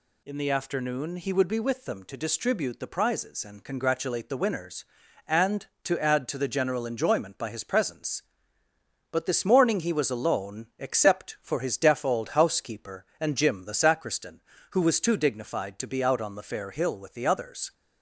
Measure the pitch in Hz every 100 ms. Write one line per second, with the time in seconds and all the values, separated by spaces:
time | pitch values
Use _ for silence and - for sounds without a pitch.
0 | _ _ - 143 143 139 - 135 127 127
1 | 156 175 190 185 175 220 226 262 - 98
2 | 95 127 151 - 240 214 135 117 123 -
3 | 226 190 76 - 104 101 - 135 131 131
4 | 135 120 113 131 196 131 90 - - _
5 | _ - - 160 190 208 - _ - 170
6 | 151 151 127 135 135 135 131 127 117 117
7 | 165 208 98 - 113 113 - 202 202 82
8 | - - _ _ _ _ _ _ _ _
9 | _ 165 185 170 185 254 247 208 160 151
10 | 131 123 147 123 98 104 117 _ 139 -
11 | 196 185 - - - 143 127 - 156 147
12 | 139 120 107 147 160 - - 107 - 95
13 | _ _ 156 131 147 98 92 - 156 156
14 | 113 - 90 82 _ - - 185 165 -
15 | - 190 143 107 107 113 98 95 113 131
16 | 127 123 107 101 - 110 98 139 170 101
17 | 98 - 127 185 - - - _ _ _